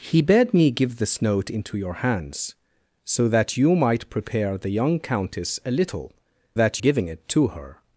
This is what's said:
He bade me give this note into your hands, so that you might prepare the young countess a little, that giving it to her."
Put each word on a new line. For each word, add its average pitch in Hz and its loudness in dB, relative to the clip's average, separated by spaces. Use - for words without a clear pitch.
He 165 2
bade 220 4
me 160 6
give 123 -2
this 110 -4
note 101 0
into 107 -6
your 92 -6
hands, 90 -4
so - 0
that 110 2
you 151 4
might 120 0
prepare 101 -2
the 98 -4
young 131 0
countess 98 -4
a - -6
little, 127 -4
that 110 0
giving 117 2
it 80 -12
to 147 2
her." 69 -12